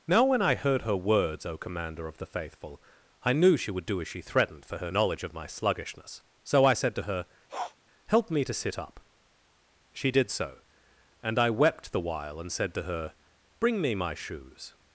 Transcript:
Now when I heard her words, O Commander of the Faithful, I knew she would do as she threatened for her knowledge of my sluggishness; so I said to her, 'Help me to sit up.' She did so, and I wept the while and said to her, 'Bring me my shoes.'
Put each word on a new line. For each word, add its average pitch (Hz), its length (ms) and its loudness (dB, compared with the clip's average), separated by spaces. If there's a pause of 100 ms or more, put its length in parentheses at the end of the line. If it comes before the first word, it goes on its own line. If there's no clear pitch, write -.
Now 208 180 6
when 262 160 2
I 156 140 4
heard 135 260 2
her 107 160 0
words, 92 480 2
O 82 120 -6
Commander 82 500 -6
of 80 100 -12
the - 80 -8
Faithful, 76 560 -10 (420)
I 123 100 2
knew 165 240 6
she - 140 -4
would 92 140 -4
do 95 160 -2
as 80 60 -6
she 71 140 -10
threatened 95 440 0
for - 140 -8
her 85 120 -4
knowledge 92 360 0
of 80 80 -8
my 80 120 -8
sluggishness; - 760 -6 (220)
so 135 200 4
I 131 80 6
said 117 220 0
to 101 80 -4
her, 90 240 -4 (800)
'Help 226 240 2
me 151 140 2
to 117 80 -4
sit - 260 -4
up.' - 220 -12 (920)
She - 180 -2
did 127 220 4
so, 69 300 -6 (600)
and 113 160 -2
I 120 140 4
wept 143 400 2
the - 80 0
while 78 400 -4
and 85 120 -8
said 95 220 -2
to 87 100 -2
her, 82 300 -4 (460)
'Bring 226 220 0
me 135 120 0
my 90 220 -2
shoes.' 67 580 -12 (220)